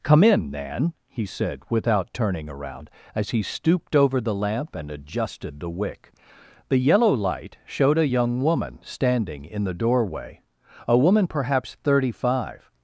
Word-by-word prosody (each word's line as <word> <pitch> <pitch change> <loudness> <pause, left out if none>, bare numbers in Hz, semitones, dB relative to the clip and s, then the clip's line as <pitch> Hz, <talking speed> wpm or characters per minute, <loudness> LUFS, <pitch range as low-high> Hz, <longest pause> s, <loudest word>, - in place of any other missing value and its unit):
"Come 150 +3 +7
in, 210 - +5
Nan," 75 - -3
he 115 -5 -5
said 90 - -4
without 110 -5 +1
turning 90 -10 -3
around, 70 0 -10 0.2
as 105 -1 -2
he 115 -3 0
stooped 165 - 0
over 140 -2 +5
the 115 -3 -2
lamp 105 +9 -3
and 75 -1 -8
adjusted 75 0 -6
the 85 - -6
wick. 95 +5 -6 0.6
The 130 - +4
yellow 200 - +5
light 100 -6 -3
showed 145 +3 +2
a 160 - +4
young 125 -2 +1
woman 160 +5 0
standing 110 - -2
in 105 +6 -5
the 95 -2 -3
doorway, 115 +2 -1 0.5
a 120 - +6
woman 180 - +5
perhaps 135 -4 -1
thirty 140 -4 +2
five. 125 0 -3
120 Hz, 160 wpm, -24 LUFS, 90-140 Hz, 0.6 s, Come